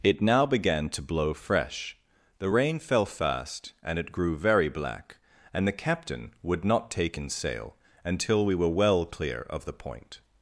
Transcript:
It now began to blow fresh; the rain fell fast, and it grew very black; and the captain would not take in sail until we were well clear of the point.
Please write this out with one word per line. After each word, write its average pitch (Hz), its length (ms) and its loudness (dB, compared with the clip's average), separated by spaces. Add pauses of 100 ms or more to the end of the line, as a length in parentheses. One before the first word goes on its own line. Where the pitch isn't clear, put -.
It 98 160 4
now 123 280 4
began 90 420 2
to - 120 -6
blow 76 340 0
fresh; - 600 -2 (440)
the 98 100 -2
rain 139 320 2
fell 117 240 2
fast, - 720 -4 (100)
and 82 140 -2
it 82 160 -4
grew 85 240 0
very 90 320 4
black; 65 480 -8 (340)
and 95 160 2
the 98 60 2
captain 69 580 -4 (100)
would 85 220 0
not 110 260 0
take 85 300 -2
in 71 120 -8
sail 58 460 -6 (280)
until 104 420 0
we 98 80 2
were 85 160 2
well 92 360 4
clear 65 440 -6
of - 160 -8
the - 80 -8
point. - 460 -14 (220)